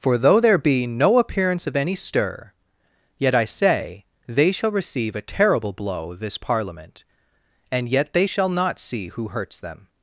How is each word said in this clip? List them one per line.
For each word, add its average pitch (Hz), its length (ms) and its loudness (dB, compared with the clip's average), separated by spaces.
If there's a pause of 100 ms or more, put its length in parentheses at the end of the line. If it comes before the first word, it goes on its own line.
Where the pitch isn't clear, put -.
For 123 160 2
though 143 220 6
there 220 180 4
be 131 300 2
no 139 320 4
appearance 185 480 -2
of 127 80 -6
any 143 180 0
stir, 107 600 -4 (680)
yet 131 160 2
I 117 100 4
say 101 600 0 (220)
they 143 240 2
shall 214 200 -2
receive 131 440 -4
a 104 60 -4
terrible 135 520 0
blow 90 420 -6
this 101 240 -8
parliament, 90 640 -6 (680)
and 127 160 -2
yet 127 260 0
they 180 120 4
shall 190 240 0
not 180 320 -2
see 98 300 -4
who 113 180 -8
hurts 101 320 -8
them. 82 300 -14 (140)